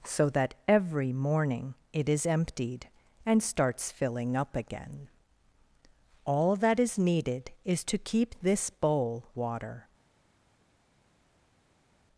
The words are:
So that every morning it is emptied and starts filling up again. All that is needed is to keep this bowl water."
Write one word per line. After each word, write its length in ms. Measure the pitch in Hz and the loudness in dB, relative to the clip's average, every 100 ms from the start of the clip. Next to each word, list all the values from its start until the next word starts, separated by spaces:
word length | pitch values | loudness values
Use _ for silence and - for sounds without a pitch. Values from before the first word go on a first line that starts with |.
So 260 | - - 147 | -6 0 2
that 260 | 139 131 - - | 2 -2 -2 4
every 440 | 208 180 151 131 | 4 4 -2 -2
morning 640 | 131 139 156 147 120 135 - _ | -2 0 2 0 -2 -6 -14 _
it 160 | 156 143 | -2 0
is 180 | 151 170 | 0 2
emptied 640 | 160 165 - 120 127 - _ _ _ 220 | 0 0 -4 -6 -6 -14 _ _ _ 2
and 180 | 220 | 2
starts 480 | - - 131 - - | 2 0 0 0 -10
filling 440 | - 135 120 120 131 | -4 -4 -2 -2 -2
up 200 | 143 127 | -2 -6
again. 520 | 110 - 131 143 139 _ _ _ _ _ _ _ _ _ _ _ - | -6 -10 -12 -16 -18 _ _ _ _ _ _ _ _ _ _ _ -2
All 300 | 143 170 196 | 2 2 2
that 240 | 220 226 | 2 2
is 180 | 240 - | 2 2
needed 540 | 180 170 131 127 - - | 2 2 0 -6 -8 -10
is 200 | - 175 | -2 -2
to 140 | - 202 | -2 -4
keep 360 | - 220 233 - | 0 0 0 0
this 280 | 180 202 - | 0 0 -2
bowl 560 | _ 151 151 117 117 - 120 | _ 2 2 0 -4 -10 -6
water." 520 | 120 117 113 117 - _ _ _ _ _ _ _ _ _ _ _ _ _ _ _ _ _ _ _ _ _ _ | -4 -4 -8 -12 -18 _ _ _ _ _ _ _ _ _ _ _ _ _ _ _ _ _ _ _ _ _ _